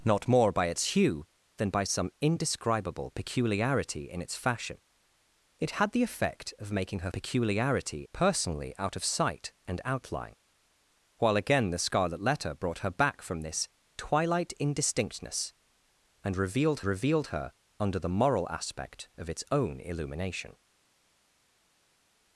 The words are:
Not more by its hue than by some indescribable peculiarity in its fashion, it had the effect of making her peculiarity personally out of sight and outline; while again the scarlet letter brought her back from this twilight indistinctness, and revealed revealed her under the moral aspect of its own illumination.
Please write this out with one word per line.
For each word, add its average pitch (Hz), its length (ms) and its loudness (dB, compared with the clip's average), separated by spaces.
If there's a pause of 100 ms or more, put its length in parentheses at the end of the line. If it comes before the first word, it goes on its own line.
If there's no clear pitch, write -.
Not 104 240 4
more 120 240 8
by 90 160 2
its - 260 -2
hue 107 320 4 (320)
than 104 120 0
by 101 140 2
some 92 260 0 (120)
indescribable 113 880 0
peculiarity 107 960 0
in 90 120 -6
its - 140 -8
fashion, - 420 -4 (840)
it - 120 -2
had 208 200 0
the 247 100 2
effect - 560 -2
of 101 140 -8
making 98 280 0
her 90 120 -2
peculiarity 107 1040 0
personally 76 640 0
out 98 180 -4
of - 80 -6
sight - 500 -2 (140)
and 90 160 -2
outline; 69 520 -6 (840)
while 107 200 4
again 113 340 4
the 85 80 0
scarlet 87 420 0
letter 110 320 0
brought 85 320 -4
her 95 60 0
back - 320 0
from 85 180 -6
this 78 260 -4 (300)
twilight 170 600 0
indistinctness, - 960 -2 (680)
and 95 140 0
revealed 127 480 2
revealed 123 440 2
her 69 260 -4 (260)
under 95 180 0
the 85 140 0
moral 107 380 2
aspect - 680 -10
of 82 140 -8
its - 220 -6
own 98 280 0
illumination. 82 800 -6 (1800)